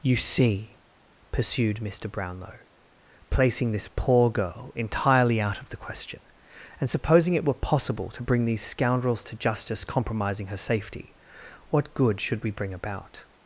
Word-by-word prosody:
"You 130 -3 +4
see," 110 -3 +3 0.5
pursued 110 -3 +1
Mister 105 -1 -7
Brownlow; 90 -3 -9 0.7
"placing 125 -2 +2
this 105 -2 -2
poor 120 -2 +3
girl 105 +5 -5
entirely 120 +1 +3
out 100 -2 -2
of - - -17
the - - -11
question, - - -7 0.6
and 135 - -1
supposing 170 +5 +4
it 160 - 0
were 140 - +3
possible 130 -3 -1
to 120 - -11
bring 120 -1 +2
these 115 -2 0
scoundrels 125 -3 +1
to - - -10
justice 110 -1 -1
compromising 105 -5 -3
her 100 0 -8
safety, 110 +2 -3 0.5
what 150 -1 0
good 110 -7 +2
should 110 +1 -2
we 110 - -1
bring 100 -2 -6
about?" 90 - -10
115 Hz, 150 wpm, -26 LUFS, 105-125 Hz, 0.7 s, You